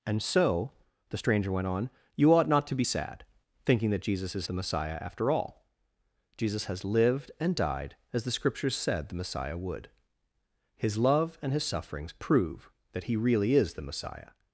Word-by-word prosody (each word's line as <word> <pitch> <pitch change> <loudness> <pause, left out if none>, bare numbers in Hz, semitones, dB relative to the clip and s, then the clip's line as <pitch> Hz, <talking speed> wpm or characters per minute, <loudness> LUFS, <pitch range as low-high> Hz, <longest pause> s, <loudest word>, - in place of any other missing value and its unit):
"And 105 0 -1
so," 175 - +3 0.4
the - - -5
stranger 100 -3 +1
went 95 0 -1
on, 95 +7 -3 0.2
"you 150 +3 +8
ought 165 -1 +6
not 145 -1 +4
to 135 - -3
be 125 -2 +1
sad, - - -3 0.4
thinking 115 -4 +3
that 100 - -1
Jesus 95 -2 -3
is 95 - -4
the - - -5
Messiah 80 -4 -3
after - - -3
all. - - -2 0.7
Jesus 105 -1 -2
has 90 0 -6
lived 115 +6 +2
and 175 +3 +1
died - - -2 0.2
as 120 -2 -1
the 125 - -3
Scriptures - - 0
said - - -2
the 90 - -7
Messiah 90 -2 -5
would. 90 0 -7 0.9
His 110 -1 -2
love 150 +7 +3
and 135 -2 -2
his 150 +1 0
sufferings 75 - -5
prove - - 0 0.2
that 90 - -5
he 115 - -1
really 115 +1 +3
is 95 - +4
the - - -10
Messiah. 70 0 -8
110 Hz, 180 wpm, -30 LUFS, 95-135 Hz, 0.9 s, you